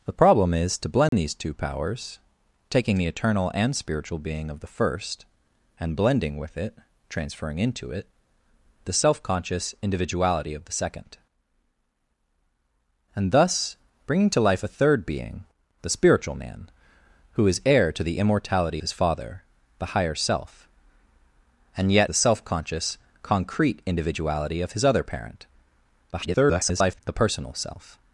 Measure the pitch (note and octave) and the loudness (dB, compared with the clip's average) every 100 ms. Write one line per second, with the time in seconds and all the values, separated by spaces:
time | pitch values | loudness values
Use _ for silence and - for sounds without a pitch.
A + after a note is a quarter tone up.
0 | - - F3+ D3 F2+ E2+ F2+ - D#2 A#2 | -10 6 8 8 4 2 0 -2 -2 2
1 | D#3 A#2 D2+ - D#2+ D2 D2 C#2 E2 B2+ | 2 2 0 -4 -8 -6 -6 -4 -4 -6
2 | - - _ _ _ _ _ C3 A#2+ F#2+ | -12 -18 _ _ _ _ _ 0 2 2
3 | E2+ - A2+ G#2 F#2 - A#2+ - - D2+ | 0 0 0 0 0 0 -2 -2 -4 -6
4 | - E2+ D#2 D#2 D#2 D2+ - - G#2 D#2+ | -4 -8 -6 -6 -8 -10 -14 -2 -2 -2
5 | - - - _ _ _ _ _ E2 D2+ | -10 -14 -16 _ _ _ _ _ -6 0
6 | A2 C3+ D#2+ D2 C#2+ D#2 F#2+ _ _ _ | 0 2 -2 -6 -10 -8 -10 _ _ _
7 | _ - D2 - D#2 D2+ A#2+ B2 B1 E2 | _ -8 -8 -8 -8 -2 -2 -4 -8 -10
8 | - _ _ _ _ _ _ _ - F2+ | -10 _ _ _ _ _ _ _ -6 2
9 | D3+ D3 - F#2 - F2+ - - G2+ F#2 | 2 0 -2 -4 -2 -6 -6 -6 -4 -2
10 | F2+ F2 F2+ E2+ D#2 D2 - - F2 - | -2 0 0 0 -4 -12 -10 -6 -6 -8
11 | - - _ _ _ _ _ _ _ _ | -20 -20 _ _ _ _ _ _ _ _
12 | _ _ _ _ _ _ _ _ _ _ | _ _ _ _ _ _ _ _ _ _
13 | _ - F#2+ C3 F3+ - - - _ _ | _ -4 2 4 4 0 -6 -10 _ _
14 | - E3 G3+ C3+ G#2 F#2+ G2+ - C#3+ C#3 | -2 2 2 4 4 2 -2 2 4 4
15 | E2+ C#2 A1+ - - _ _ _ F2 - | 0 -8 -8 -14 -18 _ _ _ -8 4
16 | F3+ C3 - C#2 B1+ G1+ F2+ _ _ _ | 6 6 2 -10 -12 -16 -20 _ _ _
17 | _ _ _ - G2+ E2+ C3 C#3 E2+ - | _ _ _ 2 2 4 4 4 4 0
18 | D#2+ E2+ G#2 G#2 - F#2+ E2 D#2 D#2 - | -4 0 2 2 0 0 0 -4 -8 0
19 | F2 E2 A1+ F2+ _ _ _ _ - G#2 | 0 0 -6 -14 _ _ _ _ -4 -2
20 | E2+ D#2 - F#2+ - - _ _ _ _ | -2 -2 -2 -2 -4 -20 _ _ _ _
21 | _ _ _ _ _ _ _ - F#2+ G2+ | _ _ _ _ _ _ _ -2 4 4
22 | G#2 - B2 A2 - E2 D2+ D#2+ - - | 4 2 2 2 0 -4 -4 -6 -6 -10
23 | _ _ - G2+ - - D#3 - - E2+ | _ _ 0 0 0 0 0 0 -4 -2
24 | D#2+ D#2 D#2 D2+ D2+ E2 F2+ G#2+ C3+ A2 | -2 -2 -2 -2 -2 -4 -4 2 2 2
25 | - C2+ A1 - - _ _ _ _ _ | -2 -8 -12 -16 -20 _ _ _ _ _
26 | _ F#2 - F2+ C#3 G#2 - F2+ F#2+ - | _ -8 -2 2 4 2 0 2 2 0
27 | - - A2 - C2 - - - - - | -10 0 0 0 -8 -8 -10 -10 -18 -20
28 | _ | _